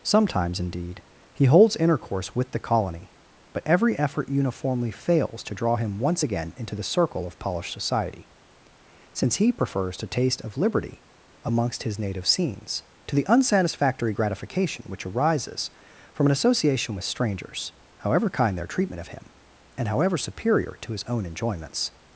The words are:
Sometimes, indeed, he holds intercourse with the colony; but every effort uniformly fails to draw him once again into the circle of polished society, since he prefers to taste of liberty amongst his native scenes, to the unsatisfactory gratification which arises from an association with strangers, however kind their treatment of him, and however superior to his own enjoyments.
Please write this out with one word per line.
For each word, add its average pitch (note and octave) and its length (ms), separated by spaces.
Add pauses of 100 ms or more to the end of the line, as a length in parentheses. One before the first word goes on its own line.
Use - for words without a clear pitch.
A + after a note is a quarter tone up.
Sometimes, F#2 560
indeed, F2 440 (300)
he C#3 120
holds F3 300
intercourse D#3 600
with B2 160
the - 140
colony; F#2+ 480 (400)
but - 140
every G#3 320
effort D3+ 300
uniformly C3 600
fails D3 540
to - 100
draw A#2 220
him G#2+ 240
once D#3+ 260
again E2+ 340
into A2+ 200
the G#2 80
circle F#2 420
of - 140
polished F2+ 320
society, G#2 560 (840)
since - 240
he A#3 140
prefers F#2+ 460
to G#2+ 100
taste B2+ 360
of A2+ 140
liberty D#3 460 (400)
amongst A#2 400
his G#2 160
native F#2+ 300
scenes, - 540 (240)
to C#3+ 100
the C#3 100
unsatisfactory F3 880
gratification G#2+ 760
which - 220
arises C3+ 640 (420)
from C#3+ 140
an C#3+ 60
association C#3+ 600
with F#2 120
strangers, - 680 (260)
however C3 300
kind G#2+ 260
their F2 120
treatment F3 320
of E2 80
him, - 240 (480)
and A#2+ 80
however D#3+ 300
superior - 640
to - 120
his G#2 120
own A#2 200
enjoyments. E2+ 680 (240)